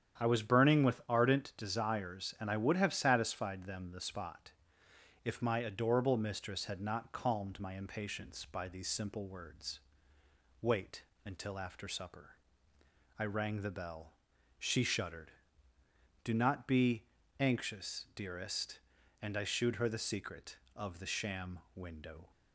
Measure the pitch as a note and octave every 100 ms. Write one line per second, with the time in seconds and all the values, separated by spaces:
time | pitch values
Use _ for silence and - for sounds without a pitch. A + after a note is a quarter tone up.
0 | _ - A#2 A#2 G#2+ B2 C#3 D3+ C3+ -
1 | - A#2 A#2+ C#3 C3+ - G#2 G#2+ A2 A2
2 | F2+ F#2 - - G#2 G#2+ A#2 F3+ F#3+ -
3 | C#3 B2 A2+ - G#2 F#2+ F#2 F#2 F2+ F2+
4 | - G#2 F2 - - _ _ _ _ -
5 | - _ A#2+ - A#2+ A#2 A#2 G2 A2+ A#2+
6 | B2+ B2 G#2+ F#2+ - F#2+ - F#2+ G2+ A2+
7 | - - B2+ G#2+ G2 G2 F#2+ F#2+ G2 -
8 | G#2 - G#2 - - F#2 F2+ F#2 F#2 -
9 | G#2 A2 G2 F#2 E2 - - - _ _
10 | _ - _ _ _ _ A2+ A2 F#2 -
11 | - _ G#2 F2+ G#2 G2 F#2 - G2 -
12 | F2+ - C#2+ - _ _ _ _ _ _
13 | _ - G#2+ G#2+ G#2+ G#2+ G2+ F#2 F2 D#2+
14 | D#2+ _ _ _ _ _ - C3 A#2 -
15 | F2+ E2 D#2 - _ _ _ _ _ _
16 | _ _ - A2+ B2 C#3+ - B2+ B2 A2+
17 | _ _ _ - C3+ A#2+ - G2+ - -
18 | - - G2 F2+ G2 - - - _ _
19 | _ _ G#2+ G#2 G2+ - A#2+ G#2 A#2 A2
20 | - G2+ - - - - _ - G2+ E2+
21 | F#2+ - G#2+ F#2+ F#2 F2 - - F2 D#2
22 | D#2+ D#2 F#2 _ _